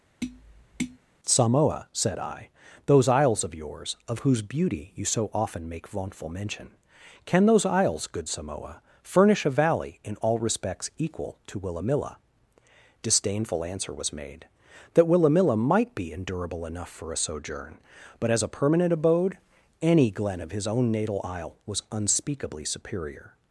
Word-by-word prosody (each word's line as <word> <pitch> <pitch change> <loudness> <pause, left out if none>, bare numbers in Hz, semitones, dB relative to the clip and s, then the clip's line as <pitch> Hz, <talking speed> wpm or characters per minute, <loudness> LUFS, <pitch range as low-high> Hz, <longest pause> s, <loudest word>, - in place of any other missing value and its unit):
Samoa," 130 +4 +4
said - - -1
I," - - -9 0.4
those 140 -2 +7
isles 125 -5 +4
of 85 -3 -8
yours, 75 -2 -8
of 115 -2 -5
whose 130 -5 +2
beauty 155 - -3
you - - -7
so - - 0
often 80 -1 -4
make 85 0 -12
vauntful 95 -5 -9
mention, 100 +5 -9 0.5
can 185 +4 +5
those 220 -4 +6
isles, 190 0 +1
good - - -8
Samoa, - - -8 0.2
furnish 195 +1 +5
a 150 - +2
valley 150 +3 0
in 105 0 -9
all 115 +1 0
respects 105 -5 -3
equal 155 +1 -6
to - - -10
Willamilla?" - - -3 0.9
Disdainful 105 -4 +1
answer 95 +2 -6
was - - -4
made, - - -14 0.5
that 165 - +8
Willamilla 165 - +5
might 205 - +2
be 80 -4 -7
endurable 90 -2 -7
enough 85 +1 -10
for - - -11
a - - -3
sojourn, - - -5 0.4
but 115 0 0
as 115 -1 +3
a 105 - -3
permanent 170 +5 +2
abode, 170 +3 +2 0.4
any 160 -8 +5
glen 100 -3 -4
of 80 +1 -11
his 105 0 -4
own 120 +2 +1
natal 110 -3 -2
isle 90 -3 -9
was 100 -5 -3
unspeakably 105 - -1
superior. - - -7
115 Hz, 150 wpm, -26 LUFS, 95-160 Hz, 0.9 s, that